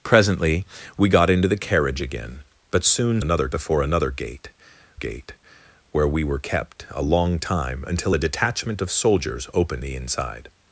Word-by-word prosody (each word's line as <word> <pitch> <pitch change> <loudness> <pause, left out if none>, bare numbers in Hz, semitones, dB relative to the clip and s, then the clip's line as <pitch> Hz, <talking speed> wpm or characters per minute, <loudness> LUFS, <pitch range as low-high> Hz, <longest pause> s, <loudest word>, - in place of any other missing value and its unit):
Presently 95 -6 +4 0.3
we 100 +1 +4
got 85 -1 +6
into 90 +1 +4
the 105 +2 +1
carriage 70 -8 0
again, 65 +4 -9 0.3
but - - +1
soon 115 -2 +4
another 85 -4 0
before 75 -2 -1
another 75 -1 0
gate 65 - -10 0.5
gate, - - -10 0.6
where 75 -1 +2
we 80 +2 -1
were 70 -1 -3
kept - - -5
a - - -6
long 85 +4 +2
time 70 -7 -4
until 90 +2 -1
a - - +3
detachment 110 -3 -1
of 95 -2 -3
soldiers - - +1
opened - - -1
the 65 -1 -8
inside. 65 -1 -6
85 Hz, 160 wpm, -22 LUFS, 70-95 Hz, 0.6 s, got